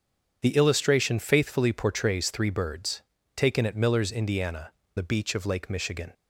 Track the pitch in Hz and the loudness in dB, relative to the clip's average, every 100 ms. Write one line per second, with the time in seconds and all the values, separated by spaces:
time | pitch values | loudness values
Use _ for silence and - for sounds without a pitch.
0 | _ _ _ _ 127 143 147 139 - 139 | _ _ _ _ 2 4 4 4 2 2
1 | - 117 - 147 143 - 123 110 110 - | 2 -2 4 2 4 2 0 2 -2 0
2 | 113 92 - - 107 95 82 78 - - | 0 0 -4 -2 -2 0 -4 -6 -8 -10
3 | _ _ _ - 135 - 110 101 117 117 | _ _ _ 0 0 2 -2 0 2 2
4 | 101 113 104 98 90 82 82 _ _ - | 0 -2 -2 -2 -2 -6 -14 _ _ -8
5 | 87 110 - 104 98 95 - 92 - 87 | -2 -2 -2 -4 -4 -4 -4 -6 -6 -8
6 | 87 _ | -10 _